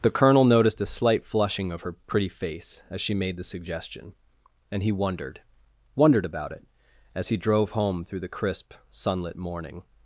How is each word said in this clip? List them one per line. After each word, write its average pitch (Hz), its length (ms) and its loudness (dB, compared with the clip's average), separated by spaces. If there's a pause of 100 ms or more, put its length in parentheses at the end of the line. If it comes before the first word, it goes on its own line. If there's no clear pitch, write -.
The 113 100 2
Colonel 135 340 6
noticed 113 360 4
a 98 60 -2
slight 113 360 0
flushing 98 480 -2
of 85 100 -8
her 90 100 -8
pretty 95 380 -2
face - 600 -10
as 95 120 -8
she - 120 -2
made 92 240 -2
the 90 60 -8
suggestion, 87 680 -10 (580)
and 104 100 -2
he 107 100 0
wondered 92 500 -4 (520)
wondered 131 320 6
about 76 280 -8
it - 100 -16 (500)
as 92 140 -4
he 113 100 0
drove 107 340 2
home 98 340 -2
through 95 160 -8
the 87 60 -8
crisp, - 460 -6 (160)
sunlit 92 460 -4
morning. 85 480 -8 (220)